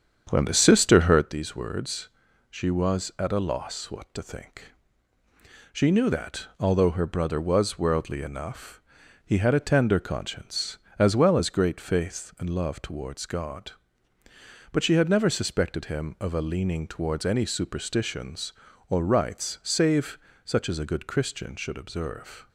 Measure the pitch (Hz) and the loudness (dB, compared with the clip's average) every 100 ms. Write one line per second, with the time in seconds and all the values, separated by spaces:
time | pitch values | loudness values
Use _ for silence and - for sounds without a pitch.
0 | _ _ - - 69 - - 220 - 101 | _ _ -2 0 2 6 6 6 8 8
1 | 82 80 76 76 76 - 58 - 131 - | 8 4 4 -6 -8 -8 -8 -8 -8 -10
2 | - _ _ _ _ - 92 90 92 95 | -12 _ _ _ _ -4 -2 2 0 0
3 | - - 92 101 92 64 - - - 104 | -4 -6 -2 0 -2 -4 -6 -12 -12 -12
4 | - - - - - - - _ _ _ | -12 -14 -12 -14 -14 -20 -20 _ _ _
5 | _ _ _ _ _ - - - 143 196 | _ _ _ _ _ -20 -16 0 4 4
6 | 247 76 - - - _ 98 95 90 82 | 2 -2 -6 -12 -14 _ 2 4 4 2
7 | 82 90 80 78 85 92 101 - 85 80 | -2 -2 -2 -2 2 2 0 0 0 0
8 | - 71 71 67 80 - - - _ _ | -2 -8 -8 -8 -10 -12 -18 -20 _ _
9 | - _ _ 101 113 143 - 143 120 95 | -20 _ _ 2 2 2 2 2 4 2
10 | - 65 50 - - - - - _ - | 0 -6 -6 -12 -10 -8 -8 -12 _ 2
11 | 104 110 175 156 87 - 90 76 - 90 | 4 6 4 4 0 2 0 0 -2 -2
12 | 85 - - - 87 87 82 69 - 76 | -2 -10 -16 -8 -4 -2 -4 -6 -10 -10
13 | 67 69 - 87 78 71 - - _ _ | -10 -12 -8 -8 -8 -12 -16 -20 _ _
14 | _ _ - - - - - 151 - 165 | _ _ -20 -20 -20 -20 -4 -2 4 4
15 | 165 208 208 - - - 87 82 - 76 | 4 4 2 0 -2 0 -2 -2 -6 -6
16 | 78 - 92 82 80 90 95 80 78 - | -6 -6 -4 -2 -2 0 0 -2 -6 -4
17 | 82 78 90 120 113 - 87 73 - 117 | -4 -2 0 0 -2 -4 -4 -6 -4 -4
18 | 107 67 64 82 - _ - - _ 90 | -4 -8 -12 -12 -12 _ -20 -20 _ -2
19 | 85 120 65 - - - - - 160 151 | 2 2 0 -6 -10 -10 -4 2 2 2
20 | - - _ _ - 113 - 80 76 80 | -2 -14 _ _ -4 -4 -2 -6 -4 -6
21 | - - 131 - - 67 - 67 - 85 | -2 -4 -2 -8 -12 -10 -10 -10 -10 -8
22 | 76 52 - - - | -8 -10 -16 -20 -20